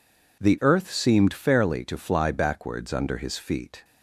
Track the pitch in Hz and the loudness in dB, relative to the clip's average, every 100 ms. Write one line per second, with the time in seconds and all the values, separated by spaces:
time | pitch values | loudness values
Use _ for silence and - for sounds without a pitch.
0 | _ _ _ _ 101 95 135 180 180 - | _ _ _ _ 2 4 4 2 0 -2
1 | 135 110 98 - - 131 98 67 64 80 | 2 4 4 2 0 2 2 -2 -8 -12
2 | - 85 78 69 76 71 - 60 60 65 | -2 0 0 0 -4 -4 -8 -10 -6 -4
3 | 67 64 64 - - 65 60 - _ _ | -4 -4 -6 -10 -6 -6 -6 -20 _ _